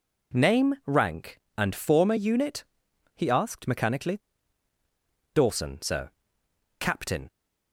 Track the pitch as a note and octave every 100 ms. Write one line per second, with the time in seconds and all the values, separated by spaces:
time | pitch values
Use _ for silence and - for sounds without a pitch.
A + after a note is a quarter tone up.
0 | _ _ _ B2 D#3 A#3+ C#4 C#4 - C#3+
1 | G2+ D#2+ - - _ - G2+ - - D#3
2 | G3 A3 G3+ A#3+ C#4+ - - _ _ _
3 | _ _ D3 B2+ G#3+ - - B2 A2+ C3+
4 | E3+ G3+ _ _ _ _ _ _ _ _
5 | _ _ _ - A#2+ - D2 C2+ - D2+
6 | C2 _ _ _ _ _ _ _ - -
7 | - E2 C2+ _ _ _ _